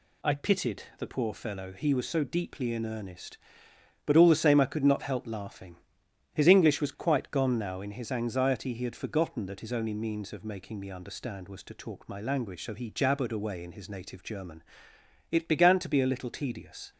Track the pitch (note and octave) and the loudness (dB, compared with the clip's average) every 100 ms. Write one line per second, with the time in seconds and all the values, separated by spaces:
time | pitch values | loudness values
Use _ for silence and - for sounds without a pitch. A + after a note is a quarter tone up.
0 | _ _ D3 C#3+ - G3+ B2 G2+ - - | _ _ -2 -2 0 0 0 -6 -12 -10
1 | A#2 - A2+ G2+ A2 G2 F#2+ F#2 D3 C3 | -6 -2 -4 -4 -6 -6 -8 -2 0 0
2 | A#2+ E3 C#3+ F3 E3+ - B2 A#2 A2+ A2 | 0 -2 -2 -2 -4 -4 -2 -2 -4 -4
3 | G2 F2 - - _ - - _ _ _ | -8 -12 -16 -18 _ -20 -20 _ _ _
4 | - D3+ F3 D3 D#3 C#3+ C3 D#3 C#3 C#3 | 4 8 8 8 6 6 4 2 2 2
5 | - C3 - A2 G2+ - F#2 E2+ _ _ | 0 -6 -4 -6 -8 -12 -16 -18 _ _
6 | _ _ _ - D3 F#3+ D#3+ - D3 - | _ _ _ 4 8 8 8 4 -2 -2
7 | - D3 - C#3+ C3 A#2+ G2+ F#2 G#2 G#2 | 0 0 0 0 2 0 -2 -4 -8 -8
8 | A#2 B2 A#2 A#2 C3 B2+ C3 A#2 B2 - | -6 -2 -2 0 0 0 -2 -4 -4 -4
9 | C#3 D3+ E3 - G2 G2 A2 A#2+ A2+ G#2+ | -2 0 0 -2 -6 -6 -4 -4 -2 -2
10 | A2 G#2+ G2 G2 G#2 G2 - G#2+ G2 F#2+ | -4 -4 -6 -8 -8 -10 -8 -8 -8 -10
11 | F2+ - B2 G2 F#2 F#2+ - - - G2+ | -10 -10 -8 -8 -10 -12 -12 -12 -10 -10
12 | - G2+ A2+ C#3 G#2+ F2+ - G#2 A#2 - | -10 -6 -2 -2 -4 -8 -8 -8 -8 -2
13 | C3+ C#3 A#2+ A2 G#2 F2+ F2 G#2 F#2 G2 | 0 0 -2 -2 -4 -6 -8 -12 -10 -10
14 | F2+ F#2+ - G2+ F2+ D#2+ _ - - - | -10 -14 -8 -8 -8 -12 _ -20 -20 -20
15 | _ _ _ E3 - D3+ F3 F#3 D3+ C#3 | _ _ _ -2 0 4 6 6 2 2
16 | C3 B2 B2 - C#3 G#2+ E2+ - - | 2 0 -6 -6 -6 -6 -12 -16 -16